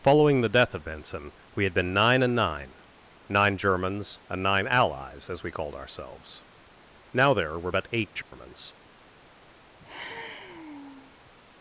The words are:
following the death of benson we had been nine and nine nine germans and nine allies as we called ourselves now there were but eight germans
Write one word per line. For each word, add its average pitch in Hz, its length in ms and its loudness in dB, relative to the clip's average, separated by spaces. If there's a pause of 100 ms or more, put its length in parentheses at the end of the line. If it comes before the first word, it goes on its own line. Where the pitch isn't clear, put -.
following 147 400 6
the 113 80 2
death 120 240 4
of 82 120 -8
benson 76 500 -10 (220)
we 101 100 2
had 92 80 0
been 90 200 0
nine 120 300 4
and 123 100 2
nine 78 420 -2 (520)
nine 101 300 4
germans 95 600 -2 (100)
and 92 120 -4
nine 98 240 2
allies 71 640 -2
as 90 140 -8
we 85 80 -8
called 73 240 -8
ourselves - 720 -14 (640)
now 135 220 4
there 85 260 0
were 87 140 -4
but 95 200 -2
eight 117 220 -2
germans - 600 -14 (2750)